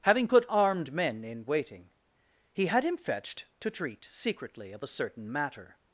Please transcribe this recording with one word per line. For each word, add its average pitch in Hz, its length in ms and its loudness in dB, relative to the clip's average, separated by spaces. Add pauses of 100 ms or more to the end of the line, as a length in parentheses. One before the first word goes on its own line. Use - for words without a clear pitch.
Having 220 260 4
put 240 200 8
armed 190 460 2
men 131 300 -2
in 113 200 -8
waiting, 113 460 -4 (600)
he 190 160 0
had 240 160 4
him 339 120 -2
fetched - 500 -6 (140)
to 214 100 -4
treat 139 400 -8
secretly - 640 -6
of 104 100 -12
a 127 60 -6
certain 110 440 -4
matter. 147 460 -6 (160)